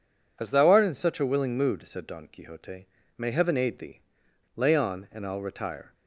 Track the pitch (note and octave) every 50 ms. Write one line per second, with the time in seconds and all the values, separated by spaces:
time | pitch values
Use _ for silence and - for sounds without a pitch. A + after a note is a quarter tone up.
0 | _ _ _ _ _ _ _ _ A2+ G#2 A2+ C#3 D3 E3 G3 A3 G#3+ F#3+ C#3 -
1 | - E3+ - - D3 B2+ C3+ C#3+ C#3 B2+ A#2+ B2+ C#3 C3+ G#2 D#2+ - - - F#2
2 | D#2+ - F2+ D#2+ D#2 D2+ - - E2+ - E2 D#2+ - - F#2 F#2 F#2+ _ _ _
3 | _ _ _ - A#2 A#2+ A2+ D#3 F3 F3 D#3 B2+ B2+ B2 - - - C#2+ - _
4 | _ _ _ _ _ _ _ _ _ _ _ - B2 C#3+ D#3+ D3+ B2 G2+ F#2 F#2
5 | G2 - - A2 G2+ G2 F#2+ G2+ G2 G2 - - G#2+ F#2 D#2 C#2 - - _ _
6 | _